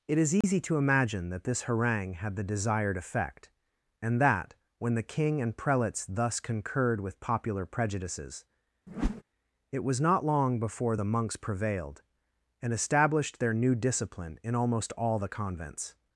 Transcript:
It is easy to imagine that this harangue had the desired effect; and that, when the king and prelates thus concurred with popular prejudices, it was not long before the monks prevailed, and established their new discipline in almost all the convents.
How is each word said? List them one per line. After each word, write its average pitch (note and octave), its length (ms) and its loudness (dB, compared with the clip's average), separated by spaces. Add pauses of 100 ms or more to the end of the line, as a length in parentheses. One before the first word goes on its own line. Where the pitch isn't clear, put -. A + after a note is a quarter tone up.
It D3+ 100 2
is D#3+ 180 4
easy G3 260 4
to D#3+ 160 0
imagine C3 520 2
that F2+ 140 -6
this B2 200 -2
harangue A2+ 520 0
had G2 200 -6
the G#2+ 80 -4
desired G#2 540 0
effect; - 540 -6 (500)
and A#2 180 0
that, A#2+ 360 2 (240)
when A#2+ 160 0
the A2+ 80 -2
king D3+ 360 0
and A#2 160 -2
prelates B2 520 0
thus A2+ 320 -2
concurred A#2 600 0
with F#2+ 200 -6
popular G#2+ 480 -2
prejudices, F#2 760 -4 (1300)
it C3 120 -4
was B2+ 180 0
not E3 240 4
long C#3 340 2
before A2+ 380 0
the G#2+ 100 0
monks A2 320 0
prevailed, F#2+ 680 -4 (600)
and A#2+ 100 -2
established D3 680 2
their A#2 140 2
new B2 220 4
discipline G#2 680 -4
in A#2 140 -2
almost A#2+ 380 0
all A2 260 -2
the G2 80 -2
convents. F2+ 720 -8 (180)